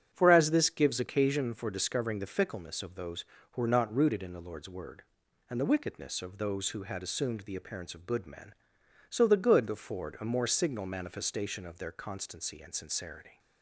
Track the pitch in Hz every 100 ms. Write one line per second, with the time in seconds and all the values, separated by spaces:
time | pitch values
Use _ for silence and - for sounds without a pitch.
0 | _ - 180 170 151 165 160 - 143 123
1 | 120 139 139 143 123 113 113 95 - 127
2 | 113 107 98 - 190 101 80 - 92 92
3 | 87 85 - - _ - 117 120 110 113
4 | 151 104 90 87 85 82 95 92 85 -
5 | _ _ _ _ _ 120 151 294 - -
6 | 69 - 92 101 104 98 95 110 92 95
7 | 90 - 135 113 98 92 - 101 87 80
8 | 87 120 - 71 104 - _ _ _ _
9 | _ - 233 202 226 180 110 107 - 101
10 | 76 - 110 123 120 - 165 117 95 92
11 | 90 - - 113 101 - 90 85 85 -
12 | - 95 - 82 - 78 76 - 78 -
13 | 85 76 - _ _ _